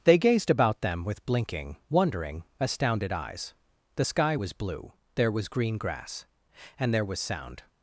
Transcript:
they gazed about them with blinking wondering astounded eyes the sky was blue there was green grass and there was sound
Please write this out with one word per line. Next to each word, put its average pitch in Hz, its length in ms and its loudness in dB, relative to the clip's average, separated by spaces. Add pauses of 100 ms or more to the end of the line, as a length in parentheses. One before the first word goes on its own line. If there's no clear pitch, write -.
they 170 140 8
gazed 233 320 4
about 120 320 4
them 87 220 -2
with 101 220 -4
blinking 85 520 -2 (120)
wondering 92 540 -2 (160)
astounded 110 520 -2
eyes 78 420 -8 (420)
the 139 80 2
sky 151 340 0
was 104 200 -4
blue - 400 -8 (220)
there 117 140 2
was 104 180 -2
green 113 300 -2
grass - 480 -8 (540)
and 123 140 0
there 110 120 2
was 95 140 -6
sound 65 440 -8 (180)